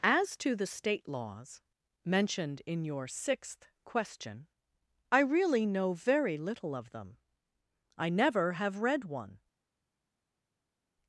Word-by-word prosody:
As 375 +2 +5
to 275 -5 0
the 205 -3 -2
State 205 +3 -2
laws, 120 -3 -9 0.4
mentioned 180 -6 0
in 165 +1 -3
your 140 -4 -5
sixth 270 - -4 0.2
question, 150 - -5 0.6
I 250 - +9
really 285 - +4
know 190 -2 +1
very 245 - +2
little 170 - -5
of 120 -2 -9
them. 110 -1 -14 0.8
I 165 - 0
never 190 - +3
have 200 +2 -3
read 255 +1 +2
one. 115 - -10
185 Hz, 120 wpm, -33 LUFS, -, 0.8 s, I